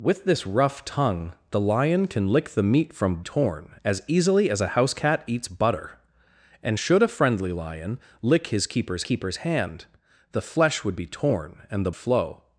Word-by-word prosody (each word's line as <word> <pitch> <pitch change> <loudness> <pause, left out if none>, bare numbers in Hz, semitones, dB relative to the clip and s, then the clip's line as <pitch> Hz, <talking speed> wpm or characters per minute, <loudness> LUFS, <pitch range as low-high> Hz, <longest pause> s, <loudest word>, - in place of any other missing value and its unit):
With 185 +2 +1
this 175 - +1
rough 140 +7 +1
tongue 95 -14 -2 0.2
the 105 - +1
Lion 140 - +3
can 100 - -1
lick 150 +9 +2
the 110 - 0
meat 135 +11 +3
from 90 -4 -1
torn 95 - -3
as 100 -2 -1
easily 190 +4 +4
as 100 - -1
a 100 - +1
house 125 +3 +2
cat 150 +1 +1
eats 120 0 -4
butter, 90 -8 -1 0.6
and 110 -1 -1
should 180 - +4
a 230 - +7
friendly 110 - +1
Lion 80 +7 -7 0.2
lick 165 +9 +3
his 105 -3 0
keeper's 90 -8 -3
keeper's 95 -7 -3
hand 90 - -3 0.5
the - - -2
flesh 160 -7 +2
would 100 -3 -2
be 90 0 -7
torn 115 - -3
and 100 -2 -2
the - - 0
flow. - - -1
115 Hz, 180 wpm, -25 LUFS, 95-150 Hz, 0.6 s, a